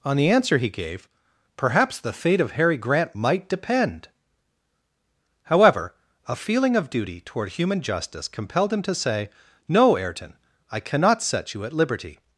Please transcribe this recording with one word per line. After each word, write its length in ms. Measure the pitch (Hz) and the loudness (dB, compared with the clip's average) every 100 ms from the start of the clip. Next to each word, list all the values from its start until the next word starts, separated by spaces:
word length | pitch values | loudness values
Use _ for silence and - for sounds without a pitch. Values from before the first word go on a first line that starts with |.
On 140 | 139 139 | 0 2
the 120 | 147 | 4
answer 280 | 247 247 143 | 4 4 0
he 120 | 117 | 0
gave, 380 | 98 82 90 _ _ _ _ _ - | -4 -8 -8 _ _ _ _ _ -2
perhaps 420 | 127 151 254 - | 2 4 2 -2
the 140 | 113 | -8
fate 280 | - 170 185 | -2 0 2
of 120 | 131 | 0
Harry 240 | 123 165 147 | 0 0 0
Grant 380 | 110 143 170 | 0 0 0
might 360 | 104 117 185 190 | -2 0 0 -2
depend! 580 | 185 - 254 202 82 - _ _ _ _ _ _ _ _ _ _ _ _ _ | -8 -2 0 0 -4 -18 _ _ _ _ _ _ _ _ _ _ _ _ _
However, 520 | - 165 208 92 87 _ _ _ - | 0 6 6 6 -8 _ _ _ -8
a 100 | 123 | -8
feeling 400 | - 240 262 233 | -2 0 2 0
of 120 | 147 | 0
duty 320 | 123 95 87 | -4 -4 -10
toward 320 | - 123 101 | -10 -6 -6
human 280 | - 175 196 | -2 -2 -2
justice 460 | 127 92 - 82 - | -2 -6 -6 -12 -10
compelled 420 | - 101 175 202 | -10 -4 -2 0
him 120 | 214 | -2
to 120 | 185 | -4
say: 340 | 180 131 107 104 _ _ _ - | -4 -2 -4 -6 _ _ _ 0
"No, 300 | 180 254 113 | 4 6 4
Ayrton, 400 | 92 85 - _ _ _ _ | -2 -8 -16 _ _ _ _
I 80 | 107 | -10
cannot 420 | - 143 185 226 | -2 2 4 2
set 320 | - 107 - | 0 -4 -6
you 120 | 104 | -8
at 80 | 110 | -6
liberty." 460 | 156 151 113 87 - _ | -2 0 -2 -8 -18 _